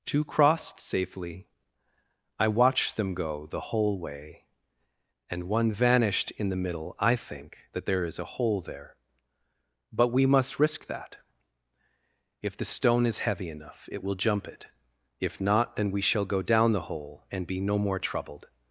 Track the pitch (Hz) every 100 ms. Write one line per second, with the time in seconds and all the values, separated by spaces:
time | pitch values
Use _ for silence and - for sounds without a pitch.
0 | - 143 151 - 147 165 - - - 95
1 | 90 98 87 85 - _ _ _ _ _
2 | _ _ _ - 110 107 127 - - -
3 | 98 90 80 76 76 85 - 110 104 98
4 | 82 71 76 - _ _ _ _ _ _
5 | _ _ _ 90 90 110 113 104 123 123
6 | 110 - - - 101 92 90 82 80 -
7 | 110 120 - 73 76 - _ 92 98 95
8 | 85 82 85 - 120 101 82 71 - _
9 | _ _ _ _ _ _ _ _ _ 110
10 | 120 127 135 135 127 - 151 - - 131
11 | - - _ _ _ _ _ _ _ _
12 | _ _ _ _ 104 - 107 - 123 120
13 | 120 110 120 95 87 76 80 - - 101
14 | 95 95 113 104 - - - _ _ _
15 | _ _ 90 - 98 107 120 - 104 98
16 | - 107 101 98 92 113 113 104 - 82
17 | 73 73 _ 98 90 92 98 104 101 95
18 | - 87 73 73 - _ _